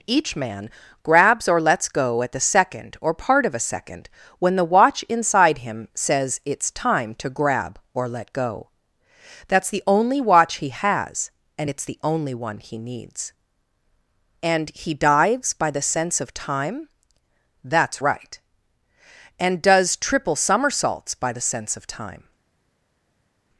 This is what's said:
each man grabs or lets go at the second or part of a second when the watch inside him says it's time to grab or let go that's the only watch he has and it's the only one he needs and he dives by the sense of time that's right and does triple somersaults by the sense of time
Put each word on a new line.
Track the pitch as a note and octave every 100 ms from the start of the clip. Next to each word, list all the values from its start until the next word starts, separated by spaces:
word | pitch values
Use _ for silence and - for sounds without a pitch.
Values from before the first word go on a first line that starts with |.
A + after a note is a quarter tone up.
| -
each | C4+ D#4
man | - B2 G2+ G#2+ - - _
grabs | - E3 G3 A3+ -
or | E3+
lets | D#3 F3 -
go | D#3 B2+ A#2
at | B2
the | C3+
second | - G3 F3+ A#2 - -
or | D#3+
part | D#3+ - C#4
of | A#3
a | A#2+
second | - F2+ - F2 - _ - _
when | F3+
the | F#3+
watch | E3 F#3 B3 -
inside | - A#3 A3 G3+ E3+ C3+
him | A#2+ A2 A2
says | - - C#3 C3+ -
it's | - C#3 -
time | - B3 F3+ G#2+
to | A2 C#3
grab | C3 D3 B2+ E2+ F#2+ _
or | B2+ B2
let | A#2+ -
go | - B2 G#2 - _ _ _ _ _ - - -
that's | F#3+ -
the | G3 -
only | G3+ A#3 C#4
watch | A3+ E3+ E3
he | - C#3+
has | A#2+ G3+ E3+ F#2 - - _ _ -
and | D3
it's | C#3 -
the | -
only | D3+ D#3+ C#3+
one | A#2+ A#2 G#2
he | - A2+
needs | A#2 B2 G2+ - - _ _ _ _ _ _ _ _ _ _ _
and | E3+ D#3+ D#3
he | - F3
dives | D3 D3+ D3 F3+ B3+ -
by | - D#3
the | C#3+
sense | - E3 E3+ -
of | C#3
time | - - C#3 D3 C4 D#4 _ _ _ _ _ _ _
that's | B2+ D#3+ C#3 -
right | C#3 G#2+ - - _ _ _ _ _ _ _ - - _
and | F3+ F3+
does | G3 F#3+ F3+ -
triple | - - -
somersaults | D3+ - G3+ C#4 - C3 D#2+ -
by | - B2
the | A#2+
sense | - A#2+ G#2+
of | - -
time | - G#2+ - _ _ _ _ _ _ _ _ _ _ _ _ _